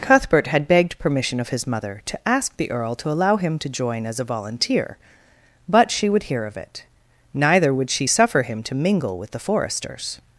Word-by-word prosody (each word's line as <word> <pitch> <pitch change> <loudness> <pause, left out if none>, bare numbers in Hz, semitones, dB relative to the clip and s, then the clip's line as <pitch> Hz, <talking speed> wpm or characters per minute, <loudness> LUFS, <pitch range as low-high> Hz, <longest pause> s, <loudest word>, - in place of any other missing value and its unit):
Cuthbert 260 - +5
had 145 -1 0
begged 175 -1 +4
permission 135 -6 -1
of 120 - -5
his 130 0 -4
mother 105 -4 -6
to - - -6
ask 255 +3 +1
the 165 - -4
earl 115 0 -4
to 155 +5 -5
allow 190 +7 +3
him 165 -5 -3
to 145 - -6
join 120 -3 -4
as 115 +1 -6
a - - -2
volunteer, 120 - -2 0.7
but 230 +2 +6
she 210 - +1
would 210 0 +2
hear 125 -6 -4
of 105 - -11
it. - - -13 0.5
Neither 145 +1 +4
would 130 -1 -2
she 135 0 0
suffer 225 - +4
him 115 -3 -7
to 130 - -6
mingle 160 - 0
with - - -12
the - - -9
foresters. - - -4
140 Hz, 200 wpm, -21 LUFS, 120-180 Hz, 0.7 s, but